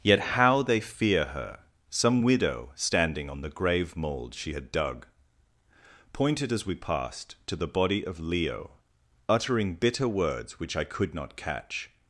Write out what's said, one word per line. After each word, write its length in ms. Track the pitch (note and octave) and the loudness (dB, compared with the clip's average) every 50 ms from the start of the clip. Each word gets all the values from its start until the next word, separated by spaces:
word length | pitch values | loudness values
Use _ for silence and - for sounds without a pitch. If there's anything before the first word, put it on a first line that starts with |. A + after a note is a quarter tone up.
| - | 8
Yet 160 | G2+ G2+ G2 | 6 6 6
how 440 | - - - A#2+ B2+ B2+ C3 C#3 C3+ | 6 -2 2 4 6 6 6 4 2
they 160 | B2+ A#2 A2 | 2 2 0
fear 460 | G#2+ - - - A2+ G#2+ F#2+ E2 D2 | 0 -4 -4 0 2 4 4 4 2
her! 340 | C2+ C#2 C#2+ A1+ - - - _ _ _ _ _ _ | 0 -4 -8 -8 -10 -12 -16 _ _ _ _ _ _
Some 340 | - - - A#2+ B2 B2 | -4 2 2 4 4 4
widow 500 | A#2 B2 C3 B2 G2+ D2 C2 A#1 A#1+ B1+ - | 4 4 4 4 2 0 0 -4 -10 -14 -10
standing 540 | - - - - F2+ E2 E2 D2 D2+ C#2+ C#2+ | -8 -4 0 2 2 2 2 0 -4 -6 -8
on 120 | C#2+ C#2 | -8 -8
the 80 | C#2 D2+ | -8 -8
grave 480 | - - F#2 F2+ F2 F2+ F2 E2 - | -6 -2 0 2 2 2 0 -2 -4
mould 360 | E2 D#2 D2+ C#2+ C2 A#1+ A#1+ - | -4 -4 -4 -4 -6 -8 -10 -10
she 200 | - - D#2+ | -10 -8 -8
had 220 | C#2+ C#2+ C2+ - | -8 -8 -10 -4
dug, 340 | - D#2+ D2+ C2+ B1 A#1+ - _ _ _ _ _ _ _ _ _ _ _ _ _ _ _ _ - - - _ _ | -2 -2 -2 -2 -4 -8 -16 _ _ _ _ _ _ _ _ _ _ _ _ _ _ _ _ -20 -20 -20 _ _
pointed 400 | - - C#3 D3 D3+ C#3+ C#3+ A#2+ | -2 0 0 0 2 0 0 -2
as 140 | A#2 G#2+ - | -2 -2 -2
we 80 | F#2+ F2 | -4 -6
passed 640 | - - - E2 C#2 B1 B1 - - - - - _ _ | -6 -2 -2 -2 -2 -2 -6 -10 -14 -16 -18 -20 _ _
to 100 | - G2 | -10 -4
the 120 | D#2 E2+ D#2 | -4 -4 -2
body 360 | - F#2 F#2 F#2 G2 G#2 - | 2 2 2 4 2 0 -2
of 160 | - F2+ D#2+ | -4 -8 -6
Leo, 520 | D#2+ E2 F2 F2 E2 C#2+ A#1 G#1 - - - _ _ _ _ _ _ _ _ _ _ - | -4 -2 0 0 0 -2 -4 -6 -12 -14 -18 _ _ _ _ _ _ _ _ _ _ 0
uttering 460 | A2 A#2 - C3+ B2+ A2+ G#2 F#2+ E2+ | 2 2 2 0 0 0 0 -2 0
bitter 340 | E2 A#2 A#2+ A#2+ - C3+ A#2+ | 2 0 0 2 2 -2 0
words 500 | G#2 F#2+ F2 D2+ C2 A#1+ A1+ - - _ | 2 2 2 2 0 -4 -8 -12 -10 _
which 160 | E2+ D#2 - | -8 -4 -2
I 80 | D#2+ D2+ | -4 -4
could 300 | - - - G2+ D#2+ C#2+ | -4 -2 -2 -2 -2 -2
not 220 | D#2+ C#2 - - | -8 -10 -10 -12
catch. 540 | - - E2 C#2+ A#1 - _ - - - - _ _ _ | -10 -8 -6 -6 -6 -8 _ -10 -10 -10 -12 _ _ _